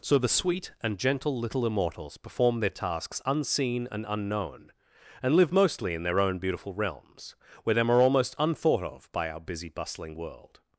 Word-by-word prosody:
So 145 - +5
the 125 -2 +1
sweet 180 +8 +2
and 110 -3 -2
gentle 135 +5 0
little 120 +2 -2
immortals 100 -7 -2
perform 120 -1 +1
their 105 -3 +1
tasks - - -5
unseen 130 -3 0
and 105 +1 -6
unknown, 105 -1 -4 0.5
and 130 +5 +3
live 180 -2 +6
mostly 190 - +3
in 85 +1 -6
their 90 +3 +2
own 95 -1 +1
beautiful 95 +1 -4
realms, 100 -4 -6 0.3
where 110 - +2
them 115 0 +3
are 120 +1 +6
almost 130 0 +5
unthought 155 +2 +2
of - - -10
by 80 - -2
our 80 0 -10
busy, 85 0 -8
bustling 80 0 -8
world. 85 0 -12
115 Hz, 180 wpm, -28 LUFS, 95-130 Hz, 0.5 s, live